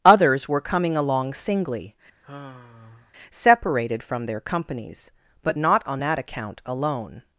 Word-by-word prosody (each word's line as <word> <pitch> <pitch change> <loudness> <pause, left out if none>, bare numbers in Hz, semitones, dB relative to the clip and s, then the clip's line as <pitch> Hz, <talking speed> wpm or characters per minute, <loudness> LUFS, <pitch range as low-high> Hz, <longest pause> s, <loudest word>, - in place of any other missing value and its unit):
Others 170 -9 +8
were 145 0 0
coming 175 -1 -1
along 135 -2 0
singly, 135 - -2 1.3
separated 120 - +4
from 120 -2 -6
their 110 -1 -6
companies, 145 -9 -4 0.3
but 160 -1 -1
not 170 +9 +3
on 135 0 -5
that 155 +3 -1
account 110 -5 -9
alone. 125 -3 -5
140 Hz, 120 wpm, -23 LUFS, 120-165 Hz, 1.3 s, Others